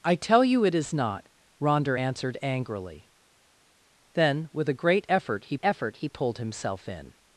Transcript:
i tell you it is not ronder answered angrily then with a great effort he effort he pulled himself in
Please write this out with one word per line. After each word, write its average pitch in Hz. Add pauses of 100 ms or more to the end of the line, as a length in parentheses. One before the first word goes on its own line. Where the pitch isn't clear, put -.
i 175
tell 226
you 254
it 180
is 160
not 113 (340)
ronder 143
answered 127
angrily 110 (1040)
then 156
with 151
a 143
great 175
effort 147
he 139
effort 139
he 147
pulled 120
himself 110
in 73 (220)